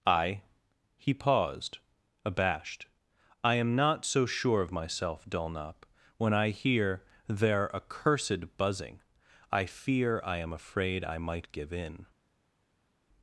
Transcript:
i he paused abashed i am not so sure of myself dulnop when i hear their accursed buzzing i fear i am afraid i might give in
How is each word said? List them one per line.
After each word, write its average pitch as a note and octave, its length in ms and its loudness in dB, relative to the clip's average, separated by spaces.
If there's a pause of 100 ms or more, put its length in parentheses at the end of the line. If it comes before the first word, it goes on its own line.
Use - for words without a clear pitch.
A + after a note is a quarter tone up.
i F2+ 360 4 (560)
he - 160 0
paused - 640 0 (460)
abashed F#2 640 -2 (560)
i A#2+ 120 4
am A#2 200 2
not D3 300 2
so B2+ 220 2
sure A2+ 340 2
of F2 120 -2
myself E2 560 -6
dulnop E2 600 -6 (320)
when A2 160 4
i G#2+ 160 2
hear G#2 520 0 (220)
their G#2 500 2
accursed G2 840 -2
buzzing F#2 420 -2 (500)
i G2 140 2
fear A#2+ 580 0
i F#2 140 -4
am E2 160 -6
afraid F#2 500 -2
i E2 140 -4
might E2+ 340 -6
give D2+ 220 -8
in E2 320 -8 (1200)